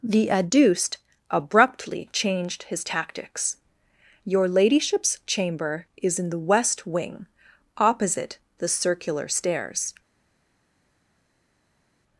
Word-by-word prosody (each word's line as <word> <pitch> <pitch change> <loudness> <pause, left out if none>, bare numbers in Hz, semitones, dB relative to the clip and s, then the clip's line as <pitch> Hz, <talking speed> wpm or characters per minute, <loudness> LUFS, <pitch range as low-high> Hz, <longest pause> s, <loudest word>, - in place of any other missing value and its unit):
The 220 -1 +2
adduced 190 +2 +4 0.3
abruptly 230 - +2
changed 185 -3 -2
his - - -6
tactics." - - -4 0.7
Your 190 -2 +2
Ladyship's 285 - +3
chamber 165 -4 -3
is 185 -1 -1
in 175 -2 -4
the 170 - -5
west 205 +7 +2
wing 175 +3 -6 0.5
opposite 215 -4 +1 0.2
the 170 - -4
circular 170 -4 -1
stairs 175 -2 -2
190 Hz, 90 wpm, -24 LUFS, 175-220 Hz, 0.7 s, adduced